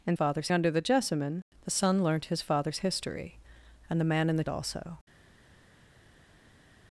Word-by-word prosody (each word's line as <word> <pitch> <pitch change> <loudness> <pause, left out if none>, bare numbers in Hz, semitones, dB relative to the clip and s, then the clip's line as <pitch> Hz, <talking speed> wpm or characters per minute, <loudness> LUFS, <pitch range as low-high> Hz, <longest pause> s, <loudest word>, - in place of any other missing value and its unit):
And 175 0 +1
father's 155 -1 0
under 170 -1 +4
the 165 0 +1
jessamine, 170 - +1 0.2
the - - -8
son 190 +1 +3
learnt 160 -4 +1
his 165 +1 -2
father's 150 0 -1
history, 185 -2 -4 0.5
and 165 - +1
the 160 - +2
man 160 0 +2
in 160 - +2
the 155 - +1
also. 165 +3 -6
165 Hz, 145 wpm, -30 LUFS, 155-175 Hz, 0.5 s, under